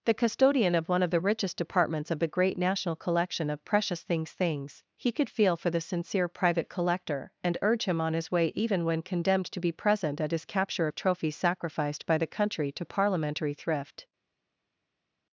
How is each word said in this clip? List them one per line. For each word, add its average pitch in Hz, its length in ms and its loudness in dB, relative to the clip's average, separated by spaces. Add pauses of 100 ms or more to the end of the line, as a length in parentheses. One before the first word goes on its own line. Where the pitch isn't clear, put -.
The 226 100 2
custodian 247 580 4
of 165 160 0
one 180 140 2
of 170 80 0
the 170 80 2
richest 190 380 -2
departments 160 520 0
of 160 80 0
the 160 160 -2
great 185 240 2
national 180 380 -2
collection 170 560 -2
of 147 120 -6
precious 208 380 -2
things 160 300 -2
things, 147 520 -4 (120)
he 240 160 0
could 277 160 0
feel 185 300 2
for 175 120 0
the 165 120 0
sincere 180 480 -2
private 175 400 0
collector 175 640 -2 (100)
and 170 160 0
urge 226 240 2
him 165 160 0
on 160 140 0
his 165 180 -2
way 170 240 2
even 202 300 0
when 165 160 0
condemned 185 500 0
to - 80 -6
be 170 140 0
present 165 480 0
at 151 100 0
his 160 140 -2
capture 190 420 -2
of 151 80 -2
trophies 170 420 -2
sacrificed 160 680 -2
by 165 100 2
the 156 120 0
country 190 440 -2
to - 120 -8
parliamentary 156 680 0
thrift. - 520 -6 (1300)